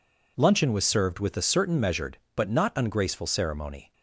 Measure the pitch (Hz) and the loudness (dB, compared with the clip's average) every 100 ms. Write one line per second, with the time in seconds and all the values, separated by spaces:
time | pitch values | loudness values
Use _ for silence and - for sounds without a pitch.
0 | _ _ _ - 156 208 139 104 - 110 | _ _ _ 2 4 4 2 0 2 2
1 | 95 85 98 - - 170 196 165 101 82 | 0 0 -4 -2 0 0 0 0 0 -2
2 | 69 - _ - 101 123 214 - 117 110 | -6 -12 _ -6 -2 0 0 -2 -2 0
3 | 95 - 85 - 85 76 76 69 - _ | -2 -4 -6 -2 -2 -4 -8 -10 -18 _